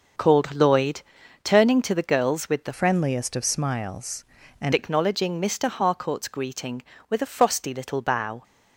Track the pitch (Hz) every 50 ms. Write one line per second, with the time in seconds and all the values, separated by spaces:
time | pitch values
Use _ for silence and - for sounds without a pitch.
0 | _ _ _ - - 165 151 147 143 - 143 143 151 143 139 135 135 143 151 -
1 | _ _ _ _ - - - _ _ - 196 208 220 233 254 254 240 - 190 165
2 | 170 - 147 131 123 127 151 160 - - 151 147 _ - 143 - 185 180 185 180
3 | 160 139 131 123 123 - - 127 - - - 151 151 139 127 117 107 95 95 113
4 | 120 - - - - _ _ _ - - _ _ - 143 143 - - - 156 151
5 | 165 196 196 - 190 180 175 165 185 208 - - - 254 - - 202 180 180 _
6 | - 165 147 - - - - 139 135 131 131 - - 127 123 123 _ - - -
7 | _ _ - 214 269 - - - 247 226 - - - 139 127 127 131 - - 139
8 | 120 135 127 117 110 107 110 120 - _ _ _ _ _ _